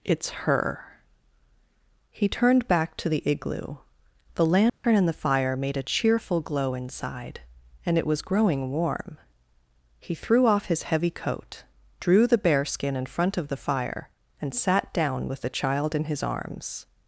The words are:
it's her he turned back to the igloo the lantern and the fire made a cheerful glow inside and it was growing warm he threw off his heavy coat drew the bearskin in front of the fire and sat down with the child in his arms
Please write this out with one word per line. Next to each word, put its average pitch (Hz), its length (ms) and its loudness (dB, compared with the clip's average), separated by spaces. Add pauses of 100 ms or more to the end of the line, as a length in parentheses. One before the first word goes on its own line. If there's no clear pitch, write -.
it's - 260 -2
her - 720 -2 (1080)
he - 180 -2
turned 247 400 2
back 165 300 0
to - 120 -4
the 151 160 0
igloo - 520 -4 (580)
the 170 100 2
lantern 214 500 4
and 190 120 4
the 165 60 0
fire 135 420 0
made 135 220 -4
a 135 60 -4
cheerful 220 600 0
glow 139 340 -2
inside 127 680 -8 (440)
and 165 120 2
it - 100 0
was 151 140 0
growing 160 500 0
warm 151 460 -4 (840)
he - 160 -6
threw 247 320 4
off 208 200 2
his 165 160 0
heavy 165 280 0
coat - 540 -8 (340)
drew 202 280 6
the 233 100 4
bearskin 143 580 0
in 131 100 -2
front 180 320 -2
of 147 120 -4
the 135 80 -2
fire - 520 -4 (320)
and 143 140 -4
sat - 380 0
down 131 340 0
with 135 140 -6
the - 80 -4
child 143 460 -2
in 151 100 0
his 147 180 -4
arms - 640 -8 (220)